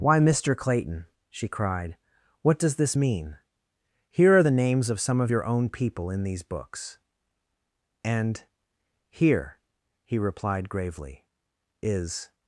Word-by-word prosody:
"Why, 155 Hz, +3 st, +6 dB
Mister 155 Hz, -3 st, +4 dB
Clayton," 95 Hz, -12 st, -2 dB, 0.2 s
she -, -, -7 dB
cried, 90 Hz, -4 st, -4 dB, 0.5 s
"what 155 Hz, 0 st, +4 dB
does 160 Hz, -3 st, +1 dB
this 145 Hz, -3 st, +1 dB
mean? 100 Hz, -, -1 dB, 0.7 s
Here 185 Hz, +2 st, +7 dB
are 180 Hz, -, +8 dB
the 150 Hz, -, +4 dB
names 125 Hz, -1 st, +2 dB
of 105 Hz, -5 st, -2 dB
some 125 Hz, +2 st, +1 dB
of 120 Hz, -1 st, +1 dB
your 115 Hz, -2 st, 0 dB
own 120 Hz, +1 st, 0 dB
people 110 Hz, -6 st, -5 dB
in 95 Hz, +1 st, -4 dB
these 95 Hz, -2 st, -6 dB
books." -, -, -10 dB, 1.1 s
"And 110 Hz, -1 st, -2 dB, 0.6 s
here," -, -, +1 dB, 0.4 s
he 115 Hz, -, -3 dB
replied 100 Hz, -2 st, -3 dB
gravely, 80 Hz, -9 st, -9 dB, 0.5 s
"is 95 Hz, -6 st, -4 dB
115 Hz, 135 wpm, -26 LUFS, 95-130 Hz, 1.1 s, are